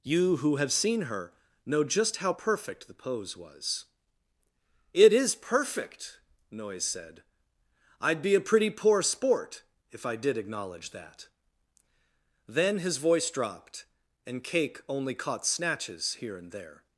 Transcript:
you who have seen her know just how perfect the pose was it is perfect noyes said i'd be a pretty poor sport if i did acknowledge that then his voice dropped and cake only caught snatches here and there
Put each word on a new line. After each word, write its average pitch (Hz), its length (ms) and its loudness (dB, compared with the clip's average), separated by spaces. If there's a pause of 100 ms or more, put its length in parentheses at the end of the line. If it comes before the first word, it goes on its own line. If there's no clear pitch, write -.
you 175 340 4
who 147 180 2
have 139 160 0
seen 226 320 2
her 101 300 -6 (320)
know 151 180 2
just 208 340 0
how 185 160 0
perfect - 560 -4
the - 60 -20
pose 113 420 -8
was 76 500 -8 (1080)
it 202 200 10
is 247 220 4
perfect - 840 -4 (320)
noyes 104 340 -8
said 82 380 -10 (760)
i'd 156 200 0
be 196 140 2
a 190 60 4
pretty 214 300 4
poor 208 320 4
sport 170 600 0 (280)
if - 140 -16
i 117 100 -4
did 117 220 -2
acknowledge 104 540 -8
that 82 360 -18 (1200)
then 185 320 2
his 170 180 -2
voice 160 320 4
dropped 104 560 -6 (400)
and 123 180 -8
cake - 440 -2
only 135 280 -4
caught 123 300 -6
snatches 143 720 -4
here 107 220 -10
and 87 140 -16
there 85 320 -14 (140)